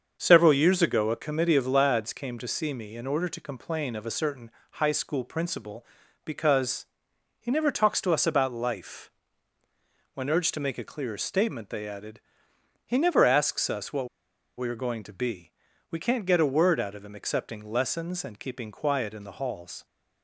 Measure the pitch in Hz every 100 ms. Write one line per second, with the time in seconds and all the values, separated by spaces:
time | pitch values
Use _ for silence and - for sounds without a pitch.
0 | _ _ - 170 165 139 160 185 160 120
1 | 107 117 - 151 170 147 127 135 139 120
2 | 101 - 131 120 123 - 156 131 107 113
3 | 127 151 175 - - 131 - 160 143 113
4 | 110 - 151 139 117 _ _ - 151 147
5 | - 143 120 160 170 135 104 107 _ _
6 | _ _ - 147 156 139 127 - - _
7 | _ _ _ _ - 294 302 - 214 -
8 | 190 165 170 143 135 120 120 104 - -
9 | - _ _ _ _ _ _ _ _ _
10 | _ - 131 165 165 156 143 123 110 -
11 | 127 104 - 190 220 131 107 107 104 101
12 | 107 110 _ _ _ _ _ _ _ 254
13 | 339 294 131 139 - - - 107 - 143
14 | 127 _ _ _ _ - 123 117 127 117
15 | 104 92 123 92 87 _ _ _ _ 165
16 | - 254 185 175 147 139 180 139 104 101
17 | 104 104 - 139 - 107 107 117 131 -
18 | 165 180 131 104 156 143 110 - 147 143
19 | 107 107 101 95 131 95 90 - - _
20 | _ _